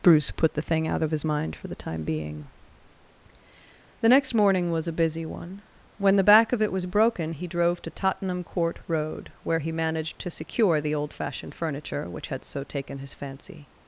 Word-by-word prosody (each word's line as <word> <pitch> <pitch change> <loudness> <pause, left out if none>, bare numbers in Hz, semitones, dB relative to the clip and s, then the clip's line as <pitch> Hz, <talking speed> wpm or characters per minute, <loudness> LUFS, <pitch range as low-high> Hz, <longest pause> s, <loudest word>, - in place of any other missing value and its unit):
Bruce 160 -4 +9
put 160 - +1
the 150 - -1
thing 160 -1 0
out - - -1
of 155 - -1
his 155 0 -1
mind 150 - -1
for - - -10
the - - -7
time 80 -1 -6
being. 75 -1 -5 1.5
The 225 - +5
next 265 +1 +6
morning 195 -5 +3
was 165 0 -1
a 165 - -2
busy 165 0 0
one. 180 +5 -9 0.4
When 195 -1 +4
the 195 - +5
back 215 +4 +7
of 235 - +1
it 215 - +2
was 185 -1 -2
broken 185 -4 +1
he 180 +3 -6
drove 175 0 0
to - - -7
Tottenham 185 -2 -2
Court 170 -1 -2
Road, 155 -2 -3
where 165 0 0
he 165 +1 -4
managed 160 -1 -2
to 180 - -5
secure 165 +1 +1
the 150 0 -1
old 150 0 -3
fashioned - - -6
furniture 150 - -4
which 85 - -8
had - - -5
so 140 - -2
taken 140 -1 -5
his 135 0 -6
fancy. 140 +1 -11
165 Hz, 205 wpm, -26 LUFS, 150-185 Hz, 1.5 s, Bruce